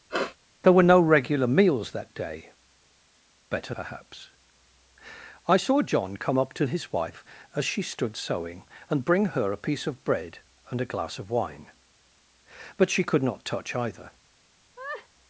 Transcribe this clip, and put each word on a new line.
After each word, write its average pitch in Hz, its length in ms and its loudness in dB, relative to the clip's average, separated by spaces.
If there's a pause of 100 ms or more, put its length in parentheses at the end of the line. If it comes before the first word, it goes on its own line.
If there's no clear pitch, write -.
(600)
There 185 100 8
were 180 120 8
no 180 160 10
regular 147 480 4
meals 143 420 4
that - 240 -10
day; 80 380 -8 (960)
better - 240 -6
perhaps. - 560 -14 (1200)
I 185 80 6
saw 277 240 2
John 101 340 -2
come 131 220 -2
up 131 160 -2
to 143 140 -2
his 160 260 -6
wife 82 320 -4 (280)
as - 120 -4
she - 160 -4
stood 117 340 -6
sewing, 85 500 -8 (240)
and 143 140 -2
bring 180 320 2
her 101 160 0
a - 140 -8
piece 143 200 -4
of 139 200 -8
bread 85 340 -2 (300)
and 123 100 -4
a 123 80 -4
glass 87 320 -6
of 98 100 -14
wine - 420 -6 (1040)
but 190 100 4
she - 160 -2
could 139 200 0
not 120 200 -4
touch - 320 -8
either. 98 360 -6 (1160)